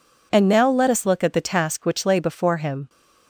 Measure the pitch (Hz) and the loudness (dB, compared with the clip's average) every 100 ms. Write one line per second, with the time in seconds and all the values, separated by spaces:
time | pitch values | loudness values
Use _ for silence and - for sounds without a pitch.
0 | _ _ _ 214 196 214 262 254 254 233 | _ _ _ 2 4 4 4 2 2 0
1 | 196 180 170 165 - 190 156 - 170 - | -2 0 0 -2 -2 -4 -4 -4 -4 -2
2 | 196 190 160 - 180 170 151 135 139 _ | 0 0 -2 -2 -2 -2 -6 -8 -12 _
3 | _ _ | _ _